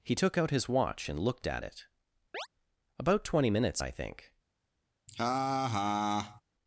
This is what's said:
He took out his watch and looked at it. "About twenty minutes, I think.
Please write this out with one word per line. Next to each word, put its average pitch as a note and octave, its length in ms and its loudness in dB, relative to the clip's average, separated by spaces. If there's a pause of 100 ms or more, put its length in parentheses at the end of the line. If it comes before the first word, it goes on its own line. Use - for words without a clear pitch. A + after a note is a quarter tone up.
He B2 120 0
took F#3 220 2
out D#3+ 140 2
his C3+ 180 0
watch B2 400 0
and D2 100 -4
looked A2+ 260 -2
at B1+ 180 -2
it. - 260 -12 (1120)
"About F3+ 260 2
twenty C#3+ 240 2
minutes, G#2 340 2
I C2 120 -4
think. - 440 -10 (2250)